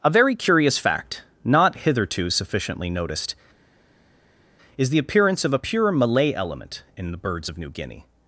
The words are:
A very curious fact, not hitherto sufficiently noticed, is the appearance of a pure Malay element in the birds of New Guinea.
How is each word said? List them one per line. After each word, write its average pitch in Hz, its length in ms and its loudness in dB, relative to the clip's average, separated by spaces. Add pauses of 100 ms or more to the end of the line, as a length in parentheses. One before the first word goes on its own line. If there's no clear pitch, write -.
A 151 60 4
very 240 260 4
curious 160 440 4
fact, - 420 -4 (240)
not 156 360 4
hitherto 101 500 0
sufficiently - 580 -4
noticed, 85 460 -6 (1400)
is 131 140 0
the 156 80 2
appearance 190 480 2
of 135 80 2
a 135 40 0
pure 214 360 0
Malay 131 420 2
element 82 480 -8 (160)
in 87 140 -6
the 87 60 -8
birds 87 300 -6
of 80 120 -10
New 78 120 -8
Guinea. 65 360 -12 (220)